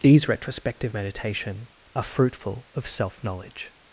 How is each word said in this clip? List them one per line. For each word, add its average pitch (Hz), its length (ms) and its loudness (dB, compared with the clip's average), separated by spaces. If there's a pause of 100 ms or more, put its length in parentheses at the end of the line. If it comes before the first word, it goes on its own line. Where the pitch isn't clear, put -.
These 151 260 8
retrospective 117 680 -4
meditation 104 720 -6 (260)
are 123 120 -4
fruitful 123 680 -2
of - 140 -6
self - 340 -2
knowledge. - 520 -10 (200)